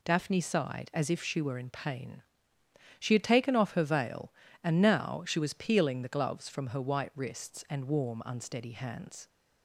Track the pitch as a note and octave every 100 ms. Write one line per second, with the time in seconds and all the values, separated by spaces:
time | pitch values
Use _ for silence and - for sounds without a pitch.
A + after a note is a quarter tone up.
0 | - F3 - F#3+ - E3+ C3 - - E3+
1 | D3 E3+ - E3 C#3+ B2 B2 - D3+ B2
2 | A#2+ B2+ _ _ _ _ _ _ - -
3 | - G#3+ - A#3+ C4 B3 G3 - D3 D3+
4 | A#2 - - _ - - E3+ E3 G#3+ D#3+
5 | - - F3+ E3+ D3 - - A3 D3+ B2+
6 | B2+ C#3+ C3 C#3+ - - C3 C3+ B2+ C#3+
7 | - C#3 C3 A#2+ - - - C#3+ C3 D3
8 | B2 A2+ A#2+ B2 - B2+ A#2 A2 B2 -
9 | - - - _ _ _